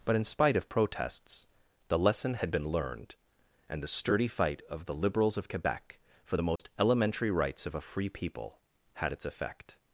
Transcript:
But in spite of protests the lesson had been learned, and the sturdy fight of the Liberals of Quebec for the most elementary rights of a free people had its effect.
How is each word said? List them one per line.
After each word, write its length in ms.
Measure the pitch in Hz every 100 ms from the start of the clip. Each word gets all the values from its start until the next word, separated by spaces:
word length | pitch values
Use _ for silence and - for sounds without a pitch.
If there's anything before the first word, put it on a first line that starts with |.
But 100 | -
in 80 | 110
spite 340 | 107 - 151 107
of 120 | -
protests 760 | 117 107 - 62 - - - - _ _ _ _
the 120 | 85
lesson 360 | 95 107 127
had 180 | 123 90
been 180 | 80 76
learned, 460 | 82 67 58 55 - _ _ _ _ _
and 160 | 80
the 40 | 76
sturdy 400 | - - 104
fight 360 | 117 - 82 73 -
of 180 | 80 82
the 80 |
Liberals 420 | 73 98 107 107 101
of 100 | -
Quebec 520 | 92 80 - _ - _ _
for 120 | -
the 80 | 87
most 280 | 85 80 - -
elementary 520 | 104 123 107 - 113
rights 360 | 87 71 - -
of 80 |
a 60 | 78
free 280 | - - 98
people 520 | - 87 60 55 - _ _ _
had 180 | - 76
its 140 | 73 -
effect. 500 | - 65 - - - _